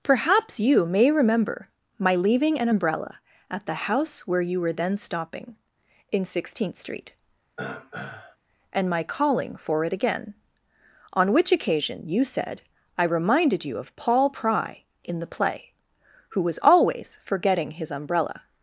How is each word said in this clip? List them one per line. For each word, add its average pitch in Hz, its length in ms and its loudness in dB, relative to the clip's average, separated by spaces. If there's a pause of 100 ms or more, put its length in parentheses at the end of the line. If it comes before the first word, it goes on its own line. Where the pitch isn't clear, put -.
Perhaps 320 560 2
you 220 260 4
may 196 260 4
remember 233 580 2 (300)
my 185 160 2
leaving 247 440 2
an 233 100 0
umbrella 170 520 -2 (320)
at 180 160 -8
the 165 220 -6
house 269 400 -2
where 180 140 0
you 180 180 -2
were 165 120 -2
then 175 240 -2
stopping, 170 600 -8 (560)
in 196 120 0
Sixteenth 175 520 -4
street, - 400 -10 (1600)
and 190 160 0
my 170 140 -2
calling 240 540 -2
for 156 260 -2
it 165 100 -2
again, 208 420 -4 (760)
on 190 200 4
which 339 180 4
occasion - 580 0
you 208 140 2
said - 380 -2 (360)
I 180 60 0
reminded 180 640 2
you 120 140 -6
of - 180 -12
Paul 262 340 2
Pry, - 540 -2 (200)
in 170 180 -6
the 165 60 -6
play, - 460 -4 (580)
who 185 120 0
was 170 180 -2
always - 640 4
forgetting 185 500 0
his 156 200 -8
umbrella." 147 500 -2 (200)